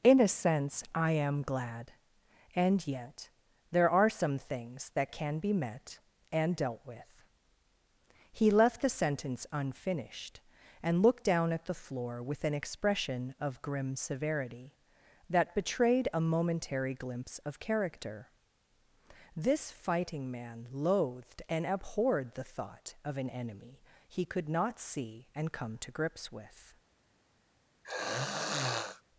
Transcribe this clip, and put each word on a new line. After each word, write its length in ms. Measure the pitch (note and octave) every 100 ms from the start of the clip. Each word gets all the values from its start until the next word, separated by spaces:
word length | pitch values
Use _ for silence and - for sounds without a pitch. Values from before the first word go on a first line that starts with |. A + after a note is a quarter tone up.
In 160 | A#3+ C4+
a 80 | G#3
sense 560 | - F3 D#3 C#3+ - -
I 160 | E3 E3
am 320 | D#3+ C#3+ C#3+
glad, 480 | C#3 C3 A#2+ A2+ C#3+ - _ _ _ _ -
and 320 | - F#3 G3 D3+
yet, 420 | C3 A#2+ - - _ _ _ _
there 180 | F3 E3+
are 200 | F3 G#3+
some 300 | - D#3 C#3
things 500 | - B2+ A#2 B2+ -
that 160 | - C#3
can 260 | - D3 D#3
be 160 | G3+
met 460 | G3+ B2 A#2+ - - _ _ _
and 240 | D#3+ D#3+
dealt 280 | F3 C3 A2+ C3+
with," 360 | A#2 - - - _ _ _ _ _ _ _ _ - -
He 180 | - G#3+
left 320 | G#3 A#3 -
the 80 | C4+
sentence 560 | - D#3+ C#3+ C#3 B2 -
unfinished, 880 | D3 C3+ - F#3+ E3+ A2 - - - _ - - -
and 220 | E3 E3+
looked 200 | A3 -
down 280 | - E3+ E3
at 140 | E3
the 100 | -
floor 480 | F3 - C3 A#2+ A#2+
with 200 | B2 D3
an 120 | D#3
expression 800 | D3 - - G#3 G3+ - B2+ B2+ -
of 220 | C#3+ B2+
grim 340 | - C#3 C3+
severity 800 | C3+ - C#3 D3+ D#3 B2+ A#2+ C3 _ _ _ - - -
that 240 | F3 D#3+
betrayed 560 | - - - A#3+ B3+ B3
a 100 | E3
momentary 720 | E3 E3 E3+ E3 - C3+ C3
glimpse 420 | C3 B2+ B2 B2+ -
of 140 | D3 -
character. 720 | - A3 F#3 - - G#2 - _ _ _ _ _ _ _ _ - -
This 340 | E3 F#3 D4+ -
fighting 600 | - - E3+ F3 D3 C3
man 360 | B2 A#2+ A#2 A#2
loathed 720 | C3+ D#3 G3+ C#3 B2 - - -
and 160 | D#3+ D#3+
abhorred 640 | F#3+ - - B3+ E3+ B2
the 100 | -
thought 520 | - - G2+ - - -
of 140 | D3 C3+
an 100 | C3
enemy 540 | B2 A#2+ G2+ A#2+ C3+ - - _
he 160 | -
could 240 | E3+ F#3 D3+
not 300 | E3 A3 -
see 480 | - D3+ A2+ A2+ -
and 180 | D3 D#3+
come 240 | - A2+ A2
to 140 | -
grips 400 | - D#3+ - -
with. 420 | A2 G#2 - - - _ _ _ _ _ _ _ _ _ _ - - - B2+ C#3 - - D3 C3 A#2 - - _